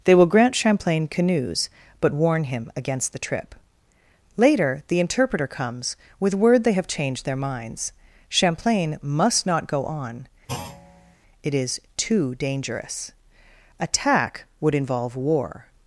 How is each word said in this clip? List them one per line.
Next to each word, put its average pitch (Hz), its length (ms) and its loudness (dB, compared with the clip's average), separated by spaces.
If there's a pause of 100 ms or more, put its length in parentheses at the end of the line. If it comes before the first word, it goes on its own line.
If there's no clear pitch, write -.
They 185 100 8
will 180 100 10
grant 220 300 4
Champlain 170 520 0
canoes, 165 600 -2 (300)
but 147 160 2
warn 160 320 2
him 117 300 -6
against 131 360 -4
the - 60 -14
trip. - 380 -8 (800)
Later 190 520 2
the 175 120 2
interpreter 175 480 0
comes 123 480 -8 (240)
with 196 140 0
word 226 300 6
they 233 80 4
have 185 160 0
changed 135 380 -4
their 135 100 -2
minds. 127 560 -8 (380)
Champlain 170 720 0
must 151 440 0
not 165 220 0
go 139 180 -2
on. 127 420 -8 (1160)
It 143 120 -4
is 131 260 -4 (160)
too 147 400 0
dangerous. 135 760 -6 (680)
Attack - 640 0 (160)
would 151 160 2
involve 123 400 -2
war. 135 520 -2 (180)